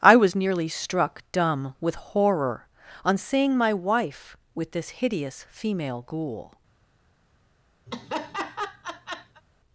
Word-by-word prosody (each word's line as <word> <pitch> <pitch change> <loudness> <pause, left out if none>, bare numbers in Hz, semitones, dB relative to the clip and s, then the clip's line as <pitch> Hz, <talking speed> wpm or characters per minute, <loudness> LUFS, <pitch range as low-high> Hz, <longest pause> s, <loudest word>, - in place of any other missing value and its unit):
I 205 +3 +14
was 200 -6 +7
nearly 190 -4 +1
struck 175 +2 -1
dumb 150 -7 +1
with 165 0 0
horror 185 - +1 0.4
on 190 +1 +4
seeing 275 +4 +2
my 225 -4 +4
wife 195 - -1 0.2
with 160 0 -5
this 170 -1 -5
hideous 190 - -3
female 145 - -4
ghoul. 160 +3 -7
180 Hz, 100 wpm, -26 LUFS, 160-205 Hz, 0.4 s, I